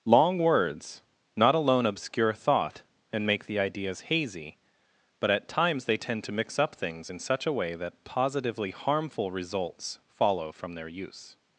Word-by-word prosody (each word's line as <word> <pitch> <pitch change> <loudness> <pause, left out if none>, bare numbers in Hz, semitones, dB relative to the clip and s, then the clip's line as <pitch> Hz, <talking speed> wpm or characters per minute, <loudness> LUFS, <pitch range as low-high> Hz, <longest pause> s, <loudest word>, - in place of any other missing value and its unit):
Long 175 +3 +7
words, 165 -1 +2 0.3
not - - +7
alone 130 -6 +4
obscure 110 +2 +1
thought 110 - +1 0.3
and 110 -1 -1
make 105 -1 +2
the 105 -1 -3
ideas 100 -1 -2
hazy, 110 - -2 0.6
but - - +1
at - - +2
times 155 -6 +1
they 110 -1 +3
tend 115 -3 -4
to - - -7
mix 110 +2 -3
up 150 +2 +2
things 80 0 -7
in 90 -1 -10
such 130 +2 -1
a 160 - +2
way 85 - -2
that 85 +1 -9
positively 125 -6 -1
harmful 145 -7 -1
results 90 -1 -5
follow 80 -1 0
from 90 -2 -10
their 80 -1 -9
use. 95 +3 -12
110 Hz, 165 wpm, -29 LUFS, 90-135 Hz, 0.6 s, Long